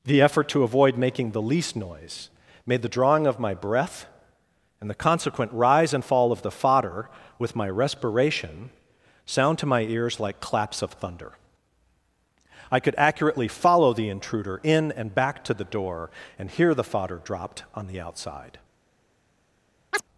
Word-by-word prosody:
The 140 +1 +4
effort 145 +1 +4
to 145 -2 +2
avoid 130 +1 +4
making 125 -2 -1
the 110 - -3
least 145 +8 -1
noise 85 -8 -11 0.4
made 125 0 0
the 120 - -4
drawing 140 +4 +3
of 130 -4 0
my 110 -5 -2
breath, 85 - -3 0.7
and 105 - -11
the 105 - -7
consequent 145 -8 0
rise 140 +7 +4
and 135 -3 -1
fall 125 -2 +3
of - - -3
the - - -6
fodder 130 -4 +1 0.3
with 120 0 -5
my 105 -3 -3
respiration, 125 - -1 0.6
sound 150 +4 +2
to 160 - -4
my 125 -4 +2
ears 115 +1 -3
like 100 -2 -5
claps - - -3
of - - -5
thunder. 90 -4 -12 1.4
I - - +4
could - - 0
accurately 150 -5 +2
follow 175 -3 +5
the 115 -2 -3
intruder 100 0 -7
in 155 -1 +2
and 110 -4 -9
back 130 +2 -1
to - - -1
the 105 -2 -9
door 90 -6 -7 0.3
and 95 0 -11
hear 170 - +3
the - - -1
fodder 95 -3 -5
dropped - - -10
on 105 -3 -11
the 95 0 -11
outside. 85 -1 -13
120 Hz, 160 wpm, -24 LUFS, 105-140 Hz, 1.4 s, follow